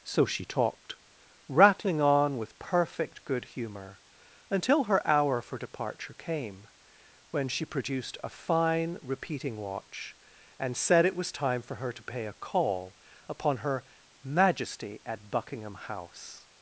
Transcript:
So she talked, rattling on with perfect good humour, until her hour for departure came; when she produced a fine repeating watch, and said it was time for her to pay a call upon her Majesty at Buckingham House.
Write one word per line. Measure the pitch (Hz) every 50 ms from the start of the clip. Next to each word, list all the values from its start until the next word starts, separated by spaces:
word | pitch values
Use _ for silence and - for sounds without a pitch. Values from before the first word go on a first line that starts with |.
| _
So | - - 170 139
she | - - - 92
talked, | - - 143 120 110 - _ _ - - _ _ _ - _ - - - _ _
rattling | - 135 147 190 208 190 - - 170 165 151
on | 147 143 143 143 143 143 139
with | 120 110 - - -
perfect | - - - 175 170 170 - - 160 - - - -
good | - 135 123 -
humour, | - - 135 117 110 101 101 95 95 98 - _ - - - - - - - - -
until | 202 190 - - 277 320 240
her | 202 208 180 -
hour | - 151 147 147 143 131 120
for | - - 135
departure | 113 - - - - 120 107 - - - - -
came; | - - - 165 151 131 104 95 95 104 - _ _ - - - - - - - - - -
when | - 147 139
she | 131 - - 156
produced | - - 143 123 - 135 131 120 - - - -
a | 120
fine | - - - - 170 165 165 160 165 165 165 170 170 -
repeating | - 127 131 - - - 156 131 - 139 113
watch, | 107 104 98 95 98 - - - - - - - _ - - - - - - - -
and | 139 127 123
said | - - - 180 170 165
it | 185 -
was | 170 175 -
time | - - 143 127 123 123
for | 117 - 127
her | 98 131 127
to | 117 - -
pay | - - 123 110
a | 107 101
call | - - - - 190 156 110 95 92 92 92 - - - - - - - -
upon | 160 - - 151 139
her | 110 104 147 135 127 - - - - - _ _ _ -
Majesty | 131 143 170 190 190 165 - - - - - 120 101 104 113 _
at | 120 113 107 104 104
Buckingham | - 120 - - 143 117 107 107 98
House. | 104 - - 107 95 87 87 - - - - - - - _ _ -